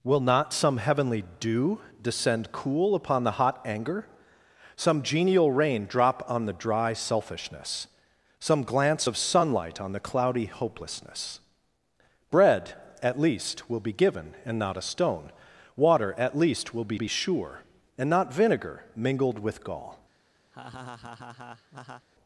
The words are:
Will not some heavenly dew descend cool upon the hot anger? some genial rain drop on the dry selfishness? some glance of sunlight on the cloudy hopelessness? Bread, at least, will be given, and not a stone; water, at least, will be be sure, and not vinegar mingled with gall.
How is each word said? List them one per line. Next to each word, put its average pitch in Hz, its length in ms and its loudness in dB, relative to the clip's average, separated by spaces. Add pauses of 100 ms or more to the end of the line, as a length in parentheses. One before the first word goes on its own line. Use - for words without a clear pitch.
Will 135 160 2
not 127 320 4
some 143 260 2
heavenly 123 460 0 (160)
dew 123 400 0 (220)
descend 117 500 -2
cool 170 440 0
upon 135 280 0
the 117 80 2
hot 127 340 0
anger? 113 420 -6 (680)
some 156 260 2
genial 165 480 4
rain 131 340 2
drop 123 420 2
on 117 200 -2
the 101 60 -4
dry 113 380 0
selfishness? - 920 -6 (540)
some 151 240 0
glance 139 440 2
of 113 120 0
sunlight 117 640 0
on 98 100 -6
the 98 100 -6
cloudy 123 460 0
hopelessness? - 920 -10 (920)
Bread, 147 440 6 (280)
at 123 160 0
least, 143 500 0
will 117 120 -2
be 107 120 -4
given, 90 520 0
and 113 120 -4
not 98 200 -2
a 92 60 -8
stone; 98 500 -2 (420)
water, 135 420 4
at 127 220 -2
least, 151 340 0
will 117 120 -4
be 107 140 -4
be 104 140 -2
sure, 101 560 -4 (340)
and 131 120 -2
not 170 220 2
vinegar 131 540 0 (100)
mingled 127 440 0
with 104 220 -4
gall. - 380 -10 (2250)